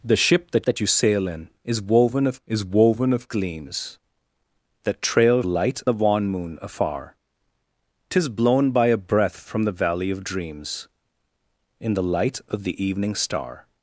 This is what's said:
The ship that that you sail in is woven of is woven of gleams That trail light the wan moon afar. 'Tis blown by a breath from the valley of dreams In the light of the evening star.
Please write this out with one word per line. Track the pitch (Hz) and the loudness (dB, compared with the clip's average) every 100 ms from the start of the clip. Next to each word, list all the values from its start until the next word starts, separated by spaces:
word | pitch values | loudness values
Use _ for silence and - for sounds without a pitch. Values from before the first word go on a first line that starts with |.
The | 117 | 2
ship | 110 - 175 - | 2 4 2 2
that | 117 | 0
that | - - | 0 -2
you | |
sail | 101 - 113 104 92 | -2 2 2 2 -2
in | 80 82 _ | -6 -12 _
is | - 117 | -6 -6
woven | 98 113 120 131 135 | 2 4 4 2 0
of | 123 - | -2 -4
is | 110 | -4
woven | 95 101 113 113 127 | 0 4 4 4 0
of | 123 - | 0 -2
gleams | 110 92 80 73 - - - _ _ _ _ _ _ _ _ | -4 -4 -8 -10 -12 -12 -18 _ _ _ _ _ _ _ _
That | - 101 | -6 -4
trail | - - 117 123 | 0 4 4 4
light | 92 87 104 131 - | 0 0 -2 -2 -2
the | |
wan | 110 107 104 101 | 0 2 2 0
moon | 92 85 78 | -4 -6 -10
afar. | 95 - 87 71 71 _ _ _ _ _ _ _ _ _ _ | -14 -4 -4 -4 -12 _ _ _ _ _ _ _ _ _ _
'Tis | 185 156 | -2 -2
blown | 104 120 131 139 | 0 2 4 2
by | 123 120 | 2 2
a | 113 | 2
breath | 92 107 98 - | 0 0 0 -4
from | - 117 | -8 -2
the | 107 | -2
valley | 90 87 87 92 | 0 -2 -2 -4
of | 95 | -6
dreams | 92 95 82 76 76 - - _ _ _ _ _ _ _ _ _ | -6 -6 -8 -10 -12 -14 -16 _ _ _ _ _ _ _ _ _
In | 113 | -4
the | 98 | -2
light | 90 87 117 - _ | 0 0 -2 -4 _
of | 104 | -6
the | 98 - | -6 -4
evening | 95 95 104 | -4 -2 -4
star. | 104 - 87 62 64 _ _ | -4 -6 -6 -8 -14 _ _